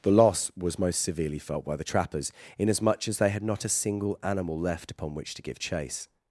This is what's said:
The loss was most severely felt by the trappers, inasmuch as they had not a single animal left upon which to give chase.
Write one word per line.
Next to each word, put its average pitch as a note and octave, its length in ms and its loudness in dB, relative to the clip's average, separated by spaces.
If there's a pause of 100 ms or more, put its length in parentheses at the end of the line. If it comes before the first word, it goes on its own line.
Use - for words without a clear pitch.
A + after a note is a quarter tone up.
The G2 80 4
loss G#2 460 6
was F2 220 -2
most F2+ 240 0
severely D#2 340 -2
felt D2 280 -6
by D2 100 -2
the D2 80 -8
trappers, D#2+ 480 -2 (260)
inasmuch G#2+ 500 2
as A2 120 -4
they G2+ 100 4
had G2+ 140 -2
not G#2+ 220 -4
a G#2+ 40 -2
single G2+ 540 0
animal F2+ 360 -2
left E2+ 300 -4
upon D2+ 240 -8
which D2 220 -8
to - 80 -16
give B1+ 160 -10
chase. - 480 -6 (220)